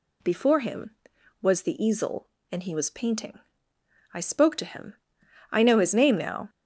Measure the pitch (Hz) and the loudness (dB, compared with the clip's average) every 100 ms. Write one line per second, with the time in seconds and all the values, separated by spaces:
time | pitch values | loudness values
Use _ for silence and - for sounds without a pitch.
0 | _ _ - 175 269 311 233 - - _ | _ _ -4 0 2 2 -2 -10 -14 _
1 | _ _ _ _ 190 190 - - 220 214 | _ _ _ _ 0 2 0 -2 0 0
2 | - - _ _ _ 180 185 156 147 - | -2 -6 _ _ _ -8 -6 -6 -6 -4
3 | 233 220 - - _ _ _ _ _ _ | -4 -4 -6 -18 _ _ _ _ _ _
4 | _ 175 165 - 311 320 175 - - - | _ -8 -6 2 2 2 -12 -14 -16 -20
5 | _ _ _ - - 214 233 220 175 208 | _ _ _ -20 -4 2 4 6 4 4
6 | 285 190 - - 202 _ | 4 2 -2 -8 -12 _